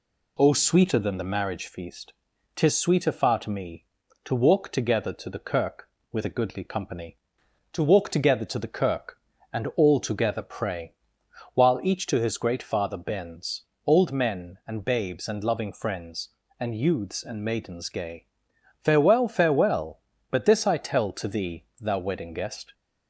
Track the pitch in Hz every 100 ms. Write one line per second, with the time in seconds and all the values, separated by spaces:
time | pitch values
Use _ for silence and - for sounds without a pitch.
0 | _ _ _ - 143 143 - 170 185 120
1 | 101 95 95 101 98 90 - - 87 -
2 | - _ _ _ _ - 156 - - 180
3 | - - 131 113 - 101 87 82 _ _
4 | _ _ - 123 127 196 - - 117 110
5 | 101 92 - 98 - 135 95 - - _
6 | _ 110 120 120 110 - - 104 95 87
7 | 82 _ _ _ _ _ _ - 147 196
8 | 202 151 139 120 110 120 - - 107 85
9 | - - _ _ _ 117 110 - 151 139
10 | - 107 113 104 98 - 107 87 82 _
11 | _ _ _ - - - 127 131 185 185
12 | - 131 117 - 117 127 - 107 101 92
13 | 87 98 85 85 - - _ _ - 160
14 | 185 135 120 95 87 95 - 110 95 123
15 | 95 90 - 107 107 113 104 - 113 92
16 | 85 82 - _ _ _ 120 110 151 147
17 | 98 - - 110 107 113 - 87 85 101
18 | 85 85 _ _ _ _ _ _ - 151
19 | 151 240 240 - 170 139 202 113 78 -
20 | _ _ _ 131 - 214 208 180 - 139
21 | 104 - 107 104 92 80 _ _ 107 98
22 | 92 90 85 82 92 - - _ _ _